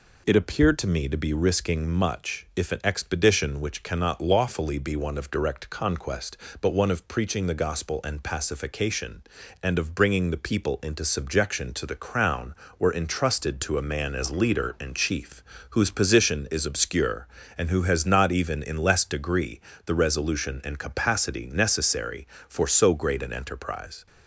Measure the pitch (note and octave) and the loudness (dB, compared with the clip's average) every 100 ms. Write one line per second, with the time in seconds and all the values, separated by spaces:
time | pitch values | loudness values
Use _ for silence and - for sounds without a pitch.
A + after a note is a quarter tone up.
0 | _ - - G2+ - - D3+ D3+ G2+ E2 | _ -6 4 4 4 4 4 4 2 0
1 | C#2+ D#2 D#2 D2+ F2+ F2 - D#2+ D#2+ E2+ | 0 -2 0 2 2 2 0 -2 0 2
2 | F2+ A#1 - - - - F2 F2 G2 - | 0 -2 -8 -10 -6 -4 -2 -2 -2 -2
3 | - F2+ G#2+ G2+ D2 C#2+ D2 - - E2+ | -4 4 6 6 -2 -4 -6 -6 -4 0
4 | F2 - E2 G2 B2+ - D#2 C#2+ C#2+ D2 | 0 0 4 4 4 -2 -2 -4 -4 -4
5 | D2 D2 C#2+ D2+ D2+ - - - G#2+ E2 | -4 -4 -4 -2 -2 -4 -12 -4 -2 -2
6 | - C2+ - - - - G2 F2+ G2 F2 | -4 -8 -8 -12 -18 -2 2 4 2 0
7 | _ - G#2 G#2 F2+ D#2 D#2 D2+ - D#2 | _ -4 -2 -2 -2 -2 -2 -2 -4 -6
8 | D2+ D2+ - E2 - - - - G#2+ - | -4 -8 -6 -4 -4 -4 -10 -4 -2 -2
9 | A#1 A1+ - - - - F#2 F2 D#2+ E2+ | -8 -14 -20 -20 -20 -6 0 0 -2 2
10 | G2+ F#2+ F2 D#2 - G#2 D2+ C2 D#2 D2 | 4 4 2 -2 -2 -2 -2 -4 -6 -4
11 | D2+ - C2 G2+ G2+ - B1+ B1 C#2+ D2 | -2 -2 0 0 0 -4 -6 -8 -8 -10
12 | - B2 G2+ B1+ B1 - - - F#2 E2+ | -6 0 0 0 -6 -16 -20 0 0 2
13 | D#2+ - C3 - D#2+ C#2 - D2 D2 D2 | -4 0 0 2 -2 -4 -2 -2 -2 -2
14 | C#2+ C2 C#2 F2+ A#2 G2 B1 - C2+ B1 | -2 -4 -4 2 2 2 -2 -6 -8 -4
15 | - E2 - - - - - A#2 G2+ - | -2 -2 -6 -18 -20 -20 -2 2 2 2
16 | F#2+ A2+ - D2+ C2+ E2 - C#2 - E2 | 6 6 4 -2 -4 -4 -2 0 2 2
17 | C2+ G#1 - - - - E2 F#2 F2 E2+ | 0 -2 -12 -20 -16 -6 0 2 2 2
18 | E2+ G2 F#2+ F2+ E2+ D2 C#2+ D#2 F2 F#2 | 4 4 4 2 0 -4 -4 0 4 4
19 | - D2+ D#2+ F2+ C2 - - - - E2+ | 2 -2 0 0 -2 -10 -18 -14 -2 2
20 | D#2+ D#2 D#2 D#2 - C2+ D2 D2 - - | 4 2 0 -2 -4 -6 -8 -8 -6 -2
21 | - A2 - A#1+ B1 D#2 A2 - - B1 | 0 0 -2 -4 -4 0 2 4 2 0
22 | A#1 A#1 - - - - D#2+ - G2+ D#2 | -4 -10 -14 -20 -10 -2 2 6 6 6
23 | D#2 C2+ B1 A#1+ B1 A#1+ - - - - | 0 -2 -4 -6 -8 -10 -8 -8 -10 -16
24 | - - | -20 -20